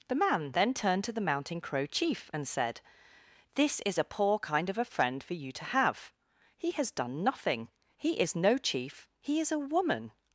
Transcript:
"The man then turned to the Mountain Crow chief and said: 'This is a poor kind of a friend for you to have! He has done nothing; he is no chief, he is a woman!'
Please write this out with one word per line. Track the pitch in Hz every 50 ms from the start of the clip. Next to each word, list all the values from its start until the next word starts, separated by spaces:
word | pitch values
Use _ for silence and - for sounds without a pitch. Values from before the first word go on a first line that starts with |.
| -
"The | - 254
man | 285 403 392 277 175 151 139 127
then | 170 196 240 262
turned | - - 196 180 190 202
to | -
the | 214 220
Mountain | 202 170 143 143 143 - 170 170
Crow | - - - 135 139
chief | 147 - - 339 339 247 - - -
and | - 151 143
said: | - - 139 123 117 117 - _ - - - - - - - - - - - _ _ _
'This | - 285 294 - - -
is | 202 - -
a | 156
poor | _ - - 202 202 208 214
kind | - - 151 151 175 180
of | 196 220
a | 240
friend | - - - 135 123 127 135 -
for | - 180
you | 165 139 131
to | - - 165
have! | - - 269 254 151 110 - - - _ _ _ _ _ _ _ _ _
He | _ - 330
has | - - 269 -
done | _ - 123 120 127 151 185
nothing; | 240 - - - 185 135 113 113 - _ _ _ _ _
he | _ - 311 320 -
is | 190 - -
no | 175 175 202 247
chief, | 269 - - - 131 123 139 - - - _ _ _
he | _ - 294 320
is | 320 -
a | 311
woman!' | 302 285 277 302 359 381 311 165 110 113 113 _ _ _ _